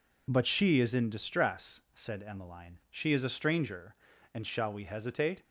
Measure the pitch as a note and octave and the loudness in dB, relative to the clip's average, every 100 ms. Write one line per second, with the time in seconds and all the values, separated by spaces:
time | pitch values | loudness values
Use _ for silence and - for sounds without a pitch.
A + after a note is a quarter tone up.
0 | _ _ - B2+ A#2+ - G3 C#3+ A#2+ B2 | _ _ 2 2 4 4 6 6 6 4
1 | A2+ G#2+ - F3 B2 F#2 - - _ - | 0 -2 -4 0 0 0 -12 -14 _ -14
2 | - G#2 G#2 G2+ F2+ F2 E2+ F2+ _ - | -8 -8 -8 -10 -12 -14 -16 -18 _ -4
3 | D#3 C#3+ B2+ - D3+ E3 A#2+ F2+ F2 _ | 0 2 0 0 0 2 0 -6 -12 _
4 | _ _ _ A#2 A2 - A2 G#2 F#2+ G#2+ | _ _ _ -8 -4 -2 -2 -4 -8 -6
5 | A#2 A#2+ D3+ F#3 _ | -6 0 -2 -2 _